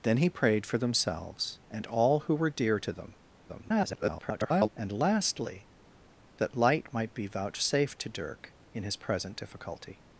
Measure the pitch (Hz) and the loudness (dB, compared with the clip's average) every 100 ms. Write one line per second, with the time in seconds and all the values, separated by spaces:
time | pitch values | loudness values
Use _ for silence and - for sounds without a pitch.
0 | 117 117 175 - 120 107 - 117 120 117 | 4 4 2 4 4 4 2 -2 2 2
1 | - 80 87 - - - - 107 107 117 | 0 -2 -8 -8 -8 -8 -12 -10 -4 2
2 | 120 147 - 151 156 147 113 104 - 87 | 4 4 2 0 0 0 2 2 0 -6
3 | - - - - - 85 - 220 190 185 | -12 -18 -20 -20 -16 -14 -2 0 0 0
4 | - 80 - 110 - 175 214 - 101 104 | -2 -2 -6 -4 0 4 4 0 -4 2
5 | 165 214 - - 117 92 - - - - | 2 4 2 -2 -6 -8 -18 -20 -20 -20
6 | - - - - 110 120 120 151 - 117 | -20 -20 -20 -4 -2 4 4 4 -2 -4
7 | 113 - 101 101 98 - - 143 143 - | -4 -4 -6 -4 -4 0 2 2 2 -2
8 | - 107 76 - - - - 117 101 - | -10 -6 -8 -10 -18 -20 -12 -8 -6 -6
9 | - 98 95 104 - - - - - - | -2 -2 -2 -10 -12 -12 -12 -12 -14 -18
10 | - | -20